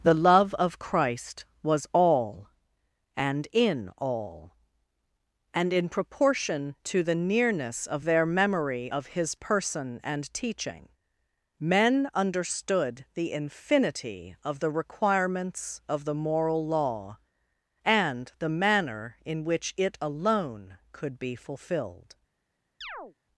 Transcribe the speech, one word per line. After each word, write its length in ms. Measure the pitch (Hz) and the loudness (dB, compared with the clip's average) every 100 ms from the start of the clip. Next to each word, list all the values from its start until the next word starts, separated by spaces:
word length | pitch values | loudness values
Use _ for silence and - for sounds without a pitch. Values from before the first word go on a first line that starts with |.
The 120 | 170 | 6
love 400 | 160 175 185 202 | 6 8 8 6
of 240 | - 175 - | 0 -2 -2
Christ 640 | - 180 135 120 - - - _ | -2 2 2 -2 -10 -16 -20 _
was 240 | 151 151 - | 0 0 4
all, 560 | 175 175 143 110 95 101 _ _ _ _ _ _ | 6 6 6 2 -8 -20 _ _ _ _ _ _
and 320 | - 139 143 147 | -4 -2 -2 0
in 400 | 220 233 143 92 - | 2 2 0 -6 -6
all; 560 | 135 117 101 80 78 _ _ _ _ _ _ _ _ _ _ | -4 -4 -6 -12 -20 _ _ _ _ _ _ _ _ _ _
and 180 | 170 180 | -2 2
in 180 | 180 175 | 0 0
proportion 880 | - 185 - 277 262 - 156 143 139 | -4 -4 2 2 4 -2 -4 -4 -10
to 180 | - 190 | -2 0
the 140 | 165 170 | 2 0
nearness 680 | 180 220 240 190 120 - | 2 2 2 0 -4 -8
of 200 | - 143 | -6 -4
their 200 | 151 165 | 2 4
memory 680 | 165 180 202 185 143 123 123 | 4 2 2 2 -2 -4 -4
of 260 | 143 139 | -6 -4
His 200 | 180 160 | -4 -4
person 680 | - - 208 - 160 131 120 | -6 -2 -2 0 -6 -8 -8
and 300 | - 147 139 | -6 -6 -6
teaching, 560 | - 151 - - 80 71 _ _ _ _ _ _ _ | -6 -8 -6 -10 -10 -20 _ _ _ _ _ _ _
men 480 | 156 185 226 269 277 | 2 4 4 4 2
understood 920 | - 196 180 175 - - 190 135 120 - | 0 0 -2 -4 -8 0 0 0 -4 -12
the 180 | - 170 | -6 -4
infinity 1040 | 151 147 - - 294 196 - 123 95 87 - | -4 -8 -12 2 4 4 -2 -10 -10 -14 -8
of 160 | 143 143 | -8 -2
the 100 | 160 | -2
requirements 1080 | 156 156 - 208 196 185 185 185 - - - - | -2 -6 0 2 2 2 -2 -6 -8 -14 -14 -6
of 160 | 147 | -4
the 120 | 147 | -2
moral 520 | 151 156 160 160 160 156 | -4 -2 0 0 0 0
law, 520 | 160 139 110 98 107 _ _ _ _ _ _ | 0 0 -4 -10 -18 _ _ _ _ _ _
and 480 | - 220 170 123 123 _ | 0 2 2 -4 -10 _
the 100 | 160 | -4
manner 680 | 160 196 208 156 110 113 - | 0 2 2 0 -6 -10 -12
in 220 | 147 160 | -8 -6
which 280 | 156 165 - - | -2 -2 -2 -2
it 200 | 190 - | -2 -2
alone 760 | 151 147 196 214 156 107 95 92 _ | -6 -2 0 0 -2 -10 -16 -20 _
could 260 | - 147 123 | -10 -10 -6
be 200 | 127 120 | -8 -8
fulfilled. 800 | - 139 - 170 104 87 - - _ _ _ _ _ _ - 494 262 _ _ | -12 -14 -6 -4 -4 -12 -20 -20 _ _ _ _ _ _ -14 -14 -16 _ _